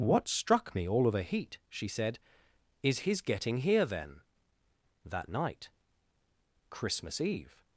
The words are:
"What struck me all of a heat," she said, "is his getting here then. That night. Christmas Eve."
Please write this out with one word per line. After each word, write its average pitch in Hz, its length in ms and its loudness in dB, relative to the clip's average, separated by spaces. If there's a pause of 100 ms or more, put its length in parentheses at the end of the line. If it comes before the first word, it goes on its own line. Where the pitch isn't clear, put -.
"What 151 260 4
struck - 460 2
me 87 160 -2
all 123 160 4
of 113 80 4
a 101 80 0
heat," 190 380 -4 (100)
she - 180 -6
said, 113 300 -2 (640)
"is 135 200 2
his 190 200 0
getting 113 360 0
here 190 280 4
then. 78 360 -6 (840)
That 87 260 -6
night. 127 420 -4 (1000)
Christmas - 500 -6
Eve." 170 440 -6 (120)